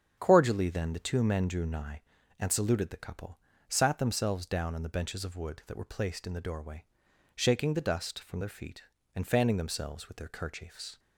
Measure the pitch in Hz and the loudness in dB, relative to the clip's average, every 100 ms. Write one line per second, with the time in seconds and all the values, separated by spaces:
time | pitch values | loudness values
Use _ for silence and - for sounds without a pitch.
0 | _ _ - 185 123 101 90 85 82 82 | _ _ 8 8 8 2 2 0 -2 -4
1 | - 131 110 98 92 90 82 80 73 76 | 0 2 4 4 2 0 -2 -4 -6 -12
2 | _ _ _ _ 95 - 104 117 90 - | _ _ _ _ -2 0 2 2 0 -6
3 | - - 87 - _ _ _ - 135 151 | -12 -12 -14 -16 _ _ _ 2 2 4
4 | 127 - 107 95 90 90 82 82 82 90 | 0 2 0 -2 -2 -2 -2 -4 -4 -4
5 | 85 95 95 87 80 - - - - - | -4 -6 -8 -6 -8 -10 -12 -12 -10 -4
6 | 101 - 92 87 90 80 78 78 _ _ | -4 -4 -8 -6 -6 -8 -8 -14 _ _
7 | _ _ _ - - 120 151 156 147 82 | _ _ _ 2 4 4 2 0 0 -2
8 | - - - 92 101 - 82 - - _ | -2 -10 -8 -6 -6 -8 -14 -14 -20 _
9 | _ 92 90 120 120 101 80 - 73 73 | _ -6 2 4 4 2 -2 -4 -6 -10
10 | - - 80 - 82 - 82 - - - | -14 -14 -12 -8 -8 -8 -16 -14 -14 -14
11 | _ | _